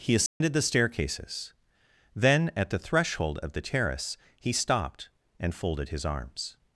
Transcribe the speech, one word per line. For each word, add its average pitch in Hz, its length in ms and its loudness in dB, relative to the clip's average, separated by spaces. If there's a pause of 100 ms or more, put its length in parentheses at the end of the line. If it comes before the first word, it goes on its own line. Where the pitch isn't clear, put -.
He 120 140 4
ascended 156 380 2
the 147 100 2
staircases; - 880 -2 (600)
then 139 400 4
at 98 160 0
the 92 80 0
threshold 87 640 0
of 78 100 -8
the 78 80 -4
terrace 87 560 -4 (220)
he 123 120 -2
stopped - 580 -2 (300)
and 87 140 -2
folded 73 360 -2
his 73 160 -6
arms. 69 520 -6 (180)